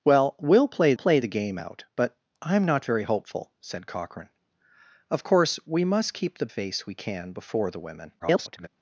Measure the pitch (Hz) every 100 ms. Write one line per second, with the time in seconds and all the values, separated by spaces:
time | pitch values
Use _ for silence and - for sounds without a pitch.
0 | 147 139 139 - 143 208 277 - 160 127
1 | 185 147 113 107 104 92 82 - - -
2 | 120 _ _ _ 156 202 185 139 - 113
3 | 104 104 - - - _ - 87 92 92
4 | 85 - 82 _ _ _ _ _ _ _
5 | _ 151 - 185 165 - - 160 180 202
6 | 214 - 185 _ 123 - 98 - - 95
7 | - 92 90 90 - 113 98 85 82 80
8 | 78 _ - 220 - - 87 _